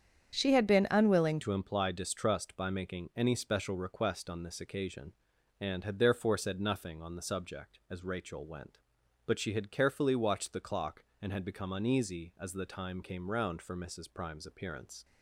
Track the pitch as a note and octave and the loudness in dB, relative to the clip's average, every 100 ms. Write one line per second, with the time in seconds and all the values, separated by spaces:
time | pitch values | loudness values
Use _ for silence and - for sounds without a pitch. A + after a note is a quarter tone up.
0 | _ _ _ - C4+ C4 G#3 G3 G3 G#3 | _ _ _ 0 6 6 8 6 8 6
1 | G#3+ F#3 D#3+ D#3 G#2+ G2 - G2+ F#2+ F2+ | 8 6 6 2 0 0 0 0 0 0
2 | F#2 - A2+ F#2+ - - F#2 F#2+ F2 F2+ | -6 0 2 2 -2 -6 -4 -2 -4 -8
3 | E2+ - B2 A#2+ - G2+ - F#2 F#2 - | -8 0 2 2 0 -2 0 -4 -4 -2
4 | G#2+ F2+ - E2+ E2+ - - G2 F#2+ - | -2 -2 -8 -8 -8 -10 -8 -6 -6 -6
5 | C#2+ _ _ _ _ _ G2+ F2+ G#2 G2 | -14 _ _ _ _ _ -4 -4 -4 4
6 | A#2+ A#2+ A2+ G2+ G#2 F#2 G#2 F#2+ F2+ D#2+ | 6 6 2 2 0 -2 0 -2 -4 -10
7 | E2 E2+ - F#2+ F2 D2 D2 _ _ F2+ | -8 -8 -4 -4 -4 -12 -12 _ _ -10
8 | F#2 F2+ - D2+ D2+ D2+ - _ _ _ | -6 -6 -6 -12 -10 -12 -14 _ _ _
9 | _ _ - A2+ A#2 G#2 G2+ - C3+ - | _ _ -2 0 0 -2 -4 2 2 4
10 | C#3 C3 A2 F#2+ - F#2 - G2 D#2+ - | 2 4 2 0 -2 -8 -4 -2 -2 -6
11 | _ _ G2+ F#2+ F#2 - F#2+ F#2+ A2+ C3 | _ _ -6 -4 -6 -6 -4 -2 2 2
12 | G#2+ F2 E2 _ F#2+ F#2+ F#2 - F#2 F#2 | 2 -6 -10 _ -8 -6 -8 -6 -6 -6
13 | - F#2 F2+ A2+ G#2 E2 - F2+ E2+ - | -6 -8 -2 0 0 -4 -6 -8 -8 -10
14 | E2 - E2+ D2+ D#2 - F#2+ C#2+ A#1 - | -12 -8 -8 -8 -14 -8 -8 -8 -12 -18
15 | - _ | -20 _